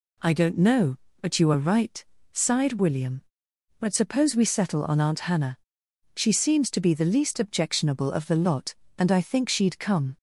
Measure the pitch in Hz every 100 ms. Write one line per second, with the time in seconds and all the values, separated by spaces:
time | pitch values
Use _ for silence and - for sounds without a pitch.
0 | _ _ 165 160 170 170 196 262 156 131
1 | - _ 170 - 156 143 151 220 220 -
2 | - - - - - 247 269 220 180 135
3 | 127 131 _ _ _ _ _ _ 220 -
4 | 208 269 302 233 226 - 180 151 - 151
5 | 151 156 - 175 135 131 _ _ _ _
6 | _ - 220 196 - 302 247 - 180 156
7 | 165 240 294 - 208 - 160 - 151 135
8 | 139 156 151 165 175 131 - - - -
9 | 185 185 - 262 247 - 190 - - 185
10 | 135 131